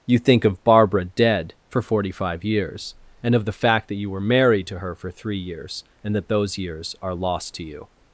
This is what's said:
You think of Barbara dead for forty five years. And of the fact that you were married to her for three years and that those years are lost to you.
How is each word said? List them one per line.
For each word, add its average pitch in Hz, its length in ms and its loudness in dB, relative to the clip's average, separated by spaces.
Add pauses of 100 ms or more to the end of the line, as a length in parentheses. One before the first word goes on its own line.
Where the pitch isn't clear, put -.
You 123 100 4
think 120 280 4
of 101 180 2
Barbara 107 420 6
dead 101 480 0 (160)
for 123 120 -2
forty 101 300 -2
five 87 320 -6
years. 104 520 -4 (260)
And 120 140 2
of 110 100 0
the 104 80 -4
fact 113 360 0
that 104 60 -4
you 101 140 -6
were 95 120 -8
married 117 480 2
to 92 140 -10
her 92 140 -8
for 90 160 -10
three 104 280 -6
years 90 480 -10 (180)
and 104 140 -4
that 92 100 -4
those 104 300 0
years 85 440 -8
are 92 140 -6
lost 90 400 -4
to 90 80 -10
you. 76 240 -14 (260)